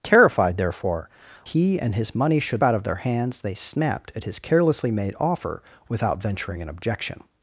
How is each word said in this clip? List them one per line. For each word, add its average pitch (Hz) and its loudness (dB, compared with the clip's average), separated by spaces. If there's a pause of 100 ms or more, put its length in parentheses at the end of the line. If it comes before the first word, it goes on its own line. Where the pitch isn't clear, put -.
Terrified, 113 6
therefore, 90 -2 (340)
he 180 0
and 117 -2
his 110 -2
money 151 2
should 123 0
out 120 4
of 101 -2
their 95 -2
hands, 120 -2
they 95 -6
snapped - -2
at 107 -8
his - -6
carelessly 160 2
made 101 -2
offer 156 -4 (260)
without 95 -2
venturing 95 -6
an 78 -8
objection. 92 -6 (200)